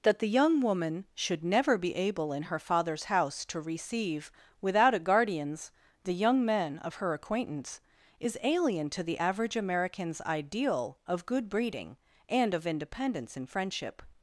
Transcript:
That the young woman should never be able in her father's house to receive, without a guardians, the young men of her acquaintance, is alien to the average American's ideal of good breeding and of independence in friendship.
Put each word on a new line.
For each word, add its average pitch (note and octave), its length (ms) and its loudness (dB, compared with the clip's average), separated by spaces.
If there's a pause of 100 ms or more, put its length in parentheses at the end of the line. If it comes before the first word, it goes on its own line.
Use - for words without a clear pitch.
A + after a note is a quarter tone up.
That G#3 160 6
the A3 100 2
young C#4+ 320 6
woman F#3 520 0
should D#3+ 300 -2
never A3+ 340 4
be F3 180 -2
able F3 380 -2
in C#3+ 100 -4
her D#3+ 140 -4
father's E3+ 480 0
house E3+ 400 0
to E3 160 -6
receive, E3 680 -4 (280)
without G#3 340 6
a G3+ 60 0
guardians, E3+ 720 0 (340)
the F3+ 80 -2
young A#3 300 4
men F#3 360 0
of - 160 -8
her F3+ 180 -2
acquaintance, D3+ 680 -6 (380)
is - 240 -2
alien B3+ 480 2
to F#3 120 -4
the E3 160 -2
average G3 400 0
American's F3+ 640 -2
ideal D#3 760 -2 (100)
of F3 180 -2
good A#3+ 240 -2
breeding C#3+ 480 -4 (320)
and A3+ 240 2
of E3 140 -2
independence D#3+ 680 -4
in C3 120 -6
friendship. F#3+ 560 -6 (200)